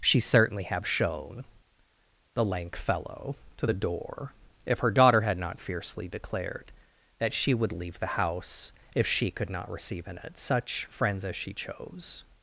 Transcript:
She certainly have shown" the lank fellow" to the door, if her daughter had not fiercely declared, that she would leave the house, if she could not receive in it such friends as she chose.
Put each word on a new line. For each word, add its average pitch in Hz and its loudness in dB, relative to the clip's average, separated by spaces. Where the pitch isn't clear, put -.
She - 6
certainly 110 4
have 90 -2
shown" 82 -2
the 120 2
lank 90 -2
fellow" - -4
to 131 0
the 110 4
door, 95 -4
if - 0
her 120 4
daughter 120 8
had 107 0
not 87 -6
fiercely - -6
declared, - -8
that 113 0
she - 2
would 110 2
leave 87 -6
the 95 -2
house, 90 -2
if 117 4
she - 2
could 95 -4
not 95 -6
receive 95 -4
in 92 -10
it - -12
such - 0
friends 101 -2
as 92 -4
she - -8
chose. - -10